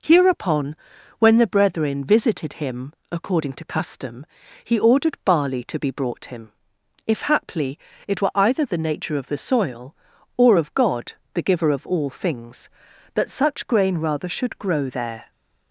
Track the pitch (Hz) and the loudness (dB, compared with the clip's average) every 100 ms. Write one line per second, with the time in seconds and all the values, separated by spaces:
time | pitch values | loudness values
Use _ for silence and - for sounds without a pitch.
0 | - 349 370 339 190 151 139 156 _ - | 6 6 6 2 0 0 -2 -8 _ -20
1 | - _ 220 226 220 202 202 175 147 139 | -20 _ 4 6 4 4 2 2 -2 -2
2 | 139 220 247 196 151 - 143 123 135 _ | 2 4 4 -2 -8 -6 -6 -6 -10 _
3 | _ 170 - 175 147 127 - 156 - - | _ -8 -2 -2 -2 -8 -6 -6 -6 -8
4 | 123 120 151 _ - - - 233 226 269 | -10 -10 -18 _ -20 -20 -2 2 4 4
5 | 320 - - 165 139 127 120 151 139 127 | 2 -2 2 2 2 -4 -6 -4 -4 -2
6 | 131 - - 117 110 _ _ _ _ _ | -4 -4 -12 -14 -16 _ _ _ _ _
7 | - 220 - 302 - 170 135 143 _ - | -4 -4 0 -2 -2 -4 -4 -6 _ -20
8 | - 196 202 196 202 269 294 170 160 156 | -8 -2 0 2 2 2 -2 -2 -2 -4
9 | - 147 127 147 - 254 160 117 127 _ | -4 -6 -4 -8 -2 0 0 -6 -16 _
10 | _ _ _ - 247 190 151 - 226 120 | _ _ _ 2 4 4 2 0 0 0
11 | - - _ - - 180 156 139 - 180 | -6 -20 _ -4 -2 0 0 -2 -2 -4
12 | 143 - 185 123 117 - - _ _ - | -4 -4 -4 -4 -10 -18 -20 _ _ -20
13 | _ - - - 285 - - 220 190 175 | _ -4 -4 0 -2 -2 -2 0 2 0
14 | 156 147 175 - 247 - 196 151 135 131 | -2 -4 -6 -4 -6 -4 -2 -2 -2 -4
15 | 120 113 - _ _ _ _ | -6 -8 -16 _ _ _ _